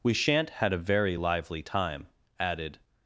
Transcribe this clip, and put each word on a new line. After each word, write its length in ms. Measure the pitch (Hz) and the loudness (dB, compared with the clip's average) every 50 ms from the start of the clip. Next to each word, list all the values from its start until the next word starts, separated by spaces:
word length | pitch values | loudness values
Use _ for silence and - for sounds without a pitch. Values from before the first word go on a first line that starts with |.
| - | 2
We 100 | 120 | 2
shan't 380 | 110 - - 151 147 151 160 156 | 2 2 2 4 4 2 2 -2
had 220 | - - 117 101 | -2 0 0 2
a 60 | 95 87 | 2 0
very 380 | 85 98 101 104 104 95 87 | 2 2 2 4 4 2 0
lively 480 | 82 85 85 85 85 80 - 82 80 | 0 0 0 0 -2 -2 -6 -10 -10
time," 460 | - - - 98 92 82 73 73 87 - _ _ _ _ _ _ | -8 -4 -2 -2 -2 -2 -4 -8 -12 -16 _ _ _ _ _ _
added. 400 | 90 90 85 80 80 78 73 - _ _ _ _ _ | -4 -4 -4 -4 -6 -8 -10 -14 _ _ _ _ _